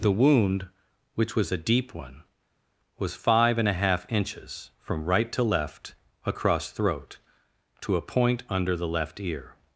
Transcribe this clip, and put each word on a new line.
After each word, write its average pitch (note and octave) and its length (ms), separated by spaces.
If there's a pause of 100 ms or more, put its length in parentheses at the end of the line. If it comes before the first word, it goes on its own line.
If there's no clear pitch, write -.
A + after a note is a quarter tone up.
The G#2 100
wound, G2+ 560 (460)
which - 220
was G2+ 160
a F#2 60
deep A#2+ 360
one, C#2+ 300 (760)
was F#2+ 160
five A#2 460
and G#2+ 80
a G2 60
half F#2 380
inches - 680
from D#2 260
right G2+ 280
to B2 100
left E2+ 500 (320)
across F2+ 460
throat E2 480 (640)
to F#2+ 140
a E2+ 60
point B2 480
under F#2 260
the E2+ 120
left E2 320
ear. E2 340 (220)